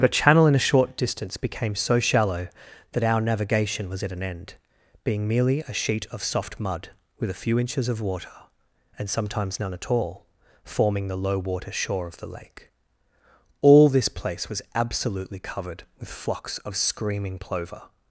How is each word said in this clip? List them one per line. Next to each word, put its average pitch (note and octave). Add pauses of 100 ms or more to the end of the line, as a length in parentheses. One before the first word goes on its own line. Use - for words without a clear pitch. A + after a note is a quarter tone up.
But B2
a -
channel D#3+
in C#3+
a C3
short -
distance -
became G#2+
so A#2+
shallow F#2+ (460)
that A2+
our A2+
navigation G#2+
was F#2+
at F#2
an F#2
end, F2 (480)
being G#2
merely B2
a G#2+
sheet -
of -
soft -
mud, F#2 (300)
with A2
a F#2
few A#2
inches B2
of A2+
water, F#2 (680)
and G#2
sometimes G#2
none F#2+
at -
all, F#2+ (380)
forming G#2
the F#2+
low G2
water F#2
shore F#2
of E2+
the -
lake. - (880)
All D3
this C3
place -
was G#2+ (100)
absolutely G2+
covered F2 (160)
with -
flocks -
of G2
screaming G2+
plover. - (280)